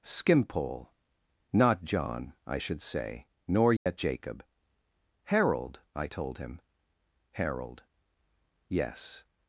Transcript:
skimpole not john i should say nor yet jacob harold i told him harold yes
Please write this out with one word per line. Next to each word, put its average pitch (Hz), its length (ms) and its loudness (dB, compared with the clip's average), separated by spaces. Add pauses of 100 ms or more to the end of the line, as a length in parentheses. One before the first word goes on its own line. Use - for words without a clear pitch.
skimpole 71 880 2 (600)
not 110 300 6
john 67 500 -2 (140)
i 67 100 -4
should 76 240 -6
say 58 460 -6 (200)
nor 110 240 6
yet 92 280 0
jacob 64 480 -4 (800)
harold 71 560 0 (120)
i 73 140 -4
told 67 320 -6
him 64 240 -10 (680)
harold 64 520 -6 (840)
yes - 560 -4 (260)